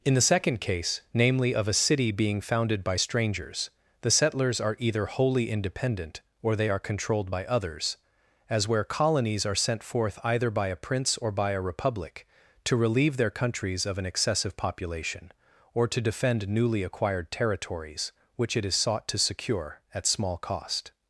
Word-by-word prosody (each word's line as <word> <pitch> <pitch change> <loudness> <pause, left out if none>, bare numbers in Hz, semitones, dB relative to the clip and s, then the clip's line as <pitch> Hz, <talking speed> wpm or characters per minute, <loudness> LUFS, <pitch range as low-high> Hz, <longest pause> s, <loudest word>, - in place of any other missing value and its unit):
In 135 -2 +4
the 125 -1 +8
second 175 - +3
case, 90 -2 -1
namely 125 +1 +4
of 110 -3 0
a 105 -4 +3
city 130 - +4
being 105 -1 0
founded 115 -2 0
by 90 0 -1
strangers, 105 -2 -1 0.3
the 115 -2 +3
settlers 135 -5 +4
are 105 0 -1
either 110 -4 0
wholly 130 -3 +1
independent, 100 -4 -4 0.2
or 110 -1 +1
they 110 0 +1
are 100 0 +1
controlled 105 -2 -3
by 95 0 -4
others, 95 -11 -1 0.5
as 110 -2 +2
where 110 -3 +2
colonies 125 -9 +1
are 100 - -1
sent 115 +3 +2
forth 110 -6 -2
either 120 +1 +1
by 105 -3 -1
a 95 - -4
prince 130 +9 0
or 110 -2 -3
by 100 0 0
a 95 -1 -2
republic, 95 0 -4 0.4
to - - +3
relieve 125 +6 +3
their 125 - +2
countries 100 -6 -2
of 100 -1 -4
an 100 - -4
excessive 90 - +1
population, 85 -3 -5 0.4
or 120 0 +2
to 125 - -1
defend 115 -1 0
newly 110 0 +1
acquired 95 -2 -3
territories 80 -3 -3 0.2
which 120 -2 -1
it 115 -5 0
is 95 - 0
sought - - +2
to - - -1
secure - - 0
at - - -4
small 90 -2 +2
cost. - - -5
110 Hz, 175 wpm, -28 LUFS, 95-120 Hz, 0.5 s, the